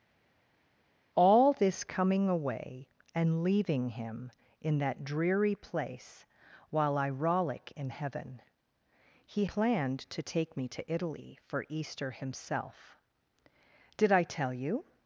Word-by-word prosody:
"All 225 +10 +9
this 195 -7 +1
coming 190 +1 +2
away 135 -6 -3 0.3
and 165 0 +2
leaving 175 -10 +2
him 115 +1 -9 0.3
in 150 -2 +1
that 140 -1 -2
dreary 185 +8 +2
place - - -8 0.5
while 150 -2 +2
I 140 0 +1
rollick 165 +5 0
in 135 -3 -7
heaven. 130 -2 -8 0.9
He 205 -1 0
planned 195 - +1
to 160 - -5
take 160 -1 -3
me 130 -1 -3
to 125 +7 -7
Italy 155 - -5
for - - -4
Easter 150 -3 -6
himself. 130 +1 -7 1.0
Did 215 -1 +4
I 185 -2 +7
tell 140 -5 -3
you?" 150 - -3
155 Hz, 120 wpm, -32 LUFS, 135-185 Hz, 1.0 s, All